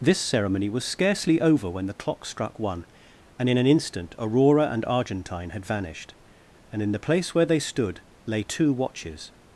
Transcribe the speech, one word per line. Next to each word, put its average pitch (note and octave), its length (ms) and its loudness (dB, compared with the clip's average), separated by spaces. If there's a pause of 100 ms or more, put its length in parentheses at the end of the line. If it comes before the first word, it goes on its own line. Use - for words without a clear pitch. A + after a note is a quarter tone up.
This F3 140 4
ceremony G2+ 500 0
was A#2 160 -4
scarcely F3+ 560 0
over D3 300 2
when F#2 160 -4
the G2 80 -6
clock - 320 -6
struck - 320 -6
one, F#2 300 -4 (500)
and B2 100 0
in B2+ 120 4
an B2 80 4
instant C#3 500 2
Aurora C3+ 540 4
and A2+ 140 -2
Argentine F#2 680 -4
had G2+ 120 -10
vanished, F#2+ 520 -6 (560)
and G#2+ 100 -4
in G#2 100 0
the G#2 60 -2
place E3+ 380 -2
where E3+ 100 6
they D#3+ 140 2
stood G#2+ 420 -2 (240)
lay A2 160 -2
two D3 320 0
watches. A#2+ 580 -6 (240)